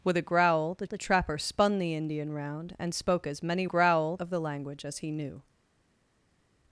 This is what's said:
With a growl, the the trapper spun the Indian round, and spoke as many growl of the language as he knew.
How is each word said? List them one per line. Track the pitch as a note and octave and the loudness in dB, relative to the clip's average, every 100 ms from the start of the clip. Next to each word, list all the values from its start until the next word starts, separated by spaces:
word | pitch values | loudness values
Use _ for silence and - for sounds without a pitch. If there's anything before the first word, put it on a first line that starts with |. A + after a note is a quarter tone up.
With | F#3 F3 | 2 0
a | |
growl, | D#3 F3 F3 D#3+ D#3 | 2 4 6 4 0
the | F#3 | -4
the | G3 G#3 | -8 -8
trapper | - F#3+ E3+ D3+ | 2 2 2 -4
spun | - - G#3 G3+ | -4 2 4 4
the | F3 | 0
Indian | D#3 D#3 D3+ D3 | -2 -2 -4 -4
round, | D3 D3 D3+ F3 - | -6 -6 -8 -10 -6
and | F3 | -4
spoke | - - F3+ | -2 0 0
as | D3 D3 | 0 -4
many | E3 F3 F#3 | -2 -2 0
growl | F3 F3 E3 D#3 | 4 6 6 2
of | F3+ F3 | -4 -4
the | F3+ | -4
language | D#3 C#3+ C#3 C#3+ | -2 -6 -8 -10
as | C#3+ - | -10 -8
he | D#3+ | -6
knew. | D3+ C#3+ G2 _ _ _ _ _ _ _ _ _ _ _ _ _ | -6 -6 -10 _ _ _ _ _ _ _ _ _ _ _ _ _